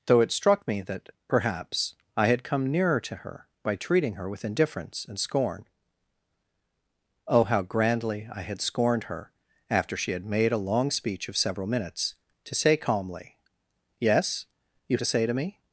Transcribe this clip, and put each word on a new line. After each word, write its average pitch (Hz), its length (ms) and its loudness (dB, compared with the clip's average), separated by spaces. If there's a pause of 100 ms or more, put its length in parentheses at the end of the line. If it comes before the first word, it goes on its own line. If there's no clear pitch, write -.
though 120 160 8
it 113 100 2
struck - 360 2
me 101 140 -2
that, 95 280 -10 (180)
perhaps, 95 680 -2 (220)
I 107 100 4
had 123 160 2
come 135 280 -2
nearer 170 300 2
to - 160 -10
her - 300 -14 (160)
by 104 120 0
treating 151 400 0
her 92 140 -6
with 101 160 -8
indifference 110 640 -2
and 101 120 -10
scorn. 104 480 -2 (1600)
Oh, 120 160 6
how 104 180 2
grandly 110 720 0
I 101 80 -8
had 95 200 -8
scorned 120 420 0
her - 280 -10 (380)
after 98 260 0
she - 160 -4
had 90 140 -4
made 110 260 2
a 117 60 0
long 110 320 0
speech - 380 -4
of - 100 -6
several 95 300 -2
minutes, 107 480 -4 (300)
to - 100 -10
say 156 200 4
calmly: 92 640 -4 (600)
"Yes? 117 460 2 (420)
You 123 100 2
to 117 80 -4
say 113 200 2
to 117 80 -2
me?" 156 260 -4 (120)